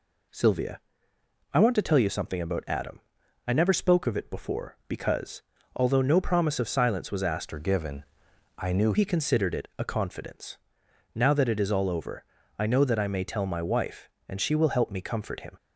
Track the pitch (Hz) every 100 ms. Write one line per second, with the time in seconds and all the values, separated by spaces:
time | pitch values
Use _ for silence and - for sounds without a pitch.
0 | _ _ _ - 117 87 55 - _ _
1 | _ _ _ _ _ 143 226 240 - 151
2 | 101 - 87 90 85 85 - 76 64 -
3 | _ _ _ _ - 123 180 180 - 180
4 | 123 98 - - - 71 - - _ -
5 | - 60 - - _ _ _ - 127 135
6 | 131 170 - 175 160 147 117 - 123 95
7 | - 98 92 80 - 78 85 98 78 69
8 | - _ _ _ _ - 92 92 110 104
9 | 202 170 - 117 95 80 - - - 113
10 | 95 - - - - - _ _ _ _
11 | _ 113 127 147 127 107 101 98 95 87
12 | 57 50 _ _ _ - 107 127 139 110
13 | 101 98 95 107 95 85 85 117 71 -
14 | - _ - 95 - 151 156 127 120 98
15 | - 110 - - - - _